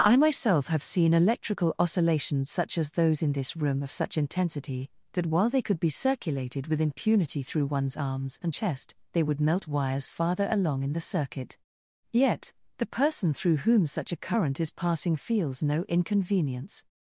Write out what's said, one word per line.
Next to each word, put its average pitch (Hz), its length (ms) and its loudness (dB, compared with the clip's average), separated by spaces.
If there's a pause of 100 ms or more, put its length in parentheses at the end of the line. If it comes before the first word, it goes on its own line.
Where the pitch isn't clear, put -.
I 214 120 6
myself 254 500 4
have 156 160 0
seen 165 320 4
electrical 175 640 2
oscillations 160 720 0
such - 300 -2
as 151 140 -2
those 160 280 2
in 147 120 0
this 135 220 -4
room 143 280 0
of 139 80 -8
such - 260 -4
intensity 143 720 -4 (240)
that 170 140 -2
while 165 200 2
they 247 140 0
could 185 180 0
be 165 120 2
circulated 139 760 -2
with 156 160 0
impunity 156 640 0
through 143 240 -2
one's 139 280 -2
arms 135 460 -4
and 175 100 -2
chest 156 460 -4 (160)
they 165 140 2
would 147 160 -2
melt 156 260 2
wires 139 400 -2
farther 175 460 -2
along 151 320 0
in 143 80 -2
the 165 80 -2
circuit. - 580 -4 (540)
Yet 233 400 0 (240)
the 226 100 -2
person 240 460 0
through 160 240 2 (100)
whom 214 220 4
such - 240 -4
a 165 40 -4
current 165 440 -2
is 160 100 0
passing 170 460 0
feels 151 480 -2
no 147 240 0
inconvenience. 175 960 0 (240)